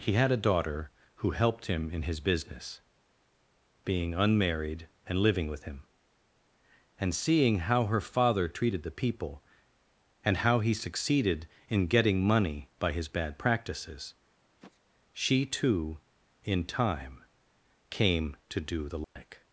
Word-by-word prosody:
He 110 - 0
had 130 +5 +4
a 110 -4 +2
daughter 80 -5 0 0.3
who - - -1
helped 115 0 0
him 80 -5 -2
in 85 -2 -4
his 80 -1 -4
business, 85 -2 -3 1.0
being 85 -3 -1
unmarried 85 -6 +1 0.2
and 90 0 -2
living 95 -5 +3
with 75 -1 -9
him, 75 -3 -11 1.2
and 95 -3 -1
seeing 130 - +4
how 120 +7 +2
her 110 +1 +1
father 120 -8 +2
treated 95 +1 -1
the 80 0 -10
people, 115 - -4 0.8
and - - +3
how 120 +1 +4
he 115 0 +2
succeeded 115 - 0 0.2
in 100 -4 +2
getting 105 -2 +4
money 100 -9 +2
by - - 0
his 85 -2 -4
bad 80 -3 -4
practices, 115 -2 -3 1.0
she, 130 0 +2
too, 95 - 0 0.5
in 95 -4 0
time 80 - -3 0.7
came 85 -8 +1
to - - -4
do 75 -1 -5
the 80 +2 -7
like. 75 - -14
95 Hz, 135 wpm, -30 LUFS, 80-115 Hz, 1.2 s, had